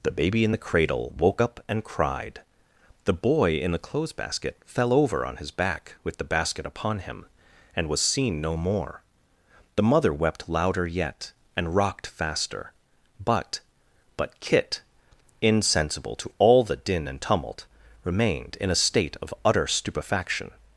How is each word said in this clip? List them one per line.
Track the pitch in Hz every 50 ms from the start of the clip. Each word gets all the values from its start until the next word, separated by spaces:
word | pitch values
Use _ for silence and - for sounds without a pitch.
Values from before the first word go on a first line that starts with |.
| -
The | 78
baby | - - 76 90 104 113 110
in | 107
the | 107
cradle | - - - - 85 80 71 65 62 60 58 -
woke | 71 82 92 - -
up | 117 - _ - -
and | - - 110 -
cried; | - - - - 69 135 127 113 - - - _ _ _ _ _ _ _ _ _ _ _ _ _
the | 104 90
boy | 87 - 117 151 160 117 85 80
in | 73 76 90
the | 85 82
clothes | - - - 143 160 151
basket | - - 53 - - - - - - _ _
fell | - - 127 123 123 123
over | 147 151 120 82 67 62
on | 64 60
his | - 76 76
back | _ - 92 95 78 - _ - - _ _
with | 82 -
the | - 80
basket | - 80 80 80 - - - 78
upon | 78 _ - - 107 107 98
him, | 92 - - 98 - _ _ _ _ _ _ - _ _ _
and | - 85 73
was | 76 71
seen | - - - 139 135 117 85 76
no | 76 80 82
more; | 82 85 92 104 98 76 - - - _ _ _ _ _ _ _ _ _ _ _ - _ _ _
the | -
mother | 104 110 139 165 147 92 73
wept | 73 82 78 - - -
louder | - 80 80 85 92 92 90 87
yet | 85 85 92 82 76 - _ - - _ _ _ _ _
and | 87 87 82 85
rocked | 101 101 98 - - -
faster; | - - - 80 78 76 - - - - 50 - - _ _ _ _ _ _ _ _ _ -
but | 98 110 117 95 - _ - - _ _ _ _ _ _ _ _ _ _ _
but | - 71 - _ _
Kit, | - - 165 - - - - - _ _ _ _ _ _ _ _ _ _ _ _
insensible | - 110 110 110 98 - - - 78 76 - 76 - - 57
to | - - - _
all | _ 98 113 123 127 123
the | - 71
din | 67 _ - 95 82 76
and | 69 69 67
tumult, | - - 104 85 - 55 - - - _ _ _ - - - - _
remained | 90 87 98 117 107 78 64 - - - -
in | 98 95
a | 87 -
state | - - - 120 90 69 - -
of | - - - - -
utter | 104 110 98 76
stupefaction. | - - - - - - 87 - - 104 92 - - - - - - - _ - _ _